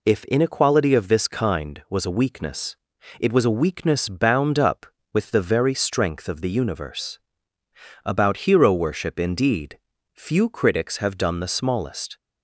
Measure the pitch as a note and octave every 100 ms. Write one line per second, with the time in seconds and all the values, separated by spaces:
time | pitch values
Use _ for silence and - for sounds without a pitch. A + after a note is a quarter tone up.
0 | - G#2+ - C#3 D#3+ - C#3+ D3 C#3+ C3
1 | F#2 A2 - - A2+ E2+ D2 D2 _ G2
2 | F2+ F#2 C3 - D#2 - - - _ _
3 | - - A#2 B2 A#2+ G#2+ F3 - E3 D3
4 | - F2+ A2+ B2+ C#3+ C#3+ A#2 - - _
5 | _ A2 - A2 F2 A2+ C3 C3 - -
6 | F#2+ D#2 - D2+ F2+ G#2+ A#2+ D2+ C#2 -
7 | - - _ _ _ _ _ _ - -
8 | - G2+ G2+ G2 - F#3+ A#2+ F2+ D#2+ D2+
9 | E2 - F2 F2 C3+ F#2+ C#2+ - _ _
10 | _ _ - E3 A3+ - B2 E2 - -
11 | G2+ F#2+ F2+ E2+ F2 - B2+ A#2+ C#2+ -
12 | - - _ _